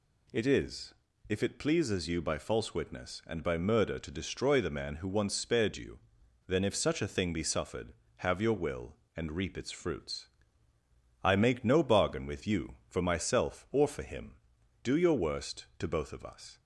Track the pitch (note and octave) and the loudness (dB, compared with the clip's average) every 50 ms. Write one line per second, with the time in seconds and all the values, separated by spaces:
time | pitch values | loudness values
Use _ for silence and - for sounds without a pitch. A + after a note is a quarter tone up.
0 | _ _ _ _ _ _ - A#2+ A2 C3+ C#3 G2+ C#2+ - - - - - - _ | _ _ _ _ _ _ -4 0 2 4 4 4 2 0 -8 -12 -14 -14 -18 _
1 | _ _ _ _ _ - G#2 - B2+ A#2 - - - C#3+ D#3+ F3 D#3 A#2+ G2+ F2+ | _ _ _ _ _ -4 -2 -2 -2 -4 -4 -4 -2 0 2 2 2 2 0 -2
2 | D#2+ E2+ E2+ F2 D2+ E2 D#2 D2 - - G#2+ A2+ G#2+ - - E2+ D2 - - B1 | 0 -2 -2 -2 0 -2 -4 -4 -2 0 0 0 0 -2 -4 -6 -6 -6 -10 -14
3 | - - - - - - E2+ E2 - F2 E2+ E2+ F2 G2+ A2+ A2+ F#2+ C#2+ C2+ C2 | -12 -14 -16 -16 -10 -8 -8 -4 -2 -2 0 0 2 2 4 4 2 2 -2 -8
4 | - - C#2 D#2 D2+ - - - A#2+ C#3 D3 C3+ G2 D#2+ D2 C#2+ C#2 D2 D2+ D#2 | -8 -10 -10 -8 -8 -8 -6 -2 0 2 2 2 2 0 -4 -4 -4 -6 -6 -6
5 | F#2+ F#2+ F#2 G#2+ G#2 G2 - - - - A#2 A#2+ A2 F#2+ - - A#1 A1 A1+ - | -6 -2 -2 0 0 0 -2 -6 -2 2 2 4 4 2 0 -6 -12 -14 -16 -18
6 | _ _ _ _ - _ _ _ _ - F2+ F#2 G2 G2+ - - - D#3 E3 - | _ _ _ _ -20 _ _ _ _ -2 0 2 2 0 0 0 0 0 0 0
7 | A2 F#2+ - - F#2 F2 D#2+ D#2+ D2+ - - F2 D2+ - - C2 A#1 A1+ - _ | -4 -2 0 0 0 0 0 -2 -2 -2 -2 -2 -4 -4 -8 -12 -12 -12 -18 _
8 | _ _ _ - - F#2 F2+ F2 A2 A2+ A2+ F#2 E2+ D2 C2 B1 A#1+ B1 - _ | _ _ _ -4 0 0 0 2 2 0 2 2 -2 -4 -4 -6 -10 -12 -16 _
9 | _ _ _ E2 E2 D#2 D2+ F2 G2 E2 - C#2+ - - - - - F2+ D2 - | _ _ _ -6 -6 -4 -4 -4 -4 -4 -6 -10 -10 -10 -14 -8 -6 -6 -6 -6
10 | - - - - - _ _ _ _ _ _ _ _ _ _ _ _ _ _ _ | -8 -12 -12 -12 -14 _ _ _ _ _ _ _ _ _ _ _ _ _ _ _
11 | _ _ _ _ - F#2 G2 G2 A2 B2 B2+ A#2 - G#2+ C3+ E3 D#3 B2+ A2 G2+ | _ _ _ _ 2 4 6 6 6 4 4 2 2 4 4 4 6 6 6 6
12 | E2 C#2+ C#2 C2+ C2 C#2 D2 C#2+ - G#2 G#2+ F2 B1 - - - _ _ - F#2 | 6 4 0 -6 -6 -6 -8 -6 -2 0 0 0 -2 -4 -12 -18 _ _ -2 0
13 | F2 F2+ F2 E2+ - - - A#2 E2+ C#2 - - - _ - C#3 D3 C#3+ - - | 2 2 2 2 0 2 2 2 2 2 -2 -8 -14 _ 2 2 2 2 0 -8
14 | - - - B1+ A1+ - - - _ _ _ _ _ _ _ _ _ A#2 C3+ E3 | -10 -10 -10 -12 -12 -14 -18 -20 _ _ _ _ _ _ _ _ _ 0 2 4
15 | F3+ F3 D#3 A#2 E2+ D2+ C#2+ C#2 - - - - - _ _ _ - E2+ E2+ D#2 | 4 4 4 4 2 0 0 -4 -6 -8 -12 -14 -16 _ _ _ -4 0 0 -2
16 | D2 - - C2 - - - - - - - _ _ | -2 -4 -10 -12 -12 -14 -14 -16 -20 -20 -20 _ _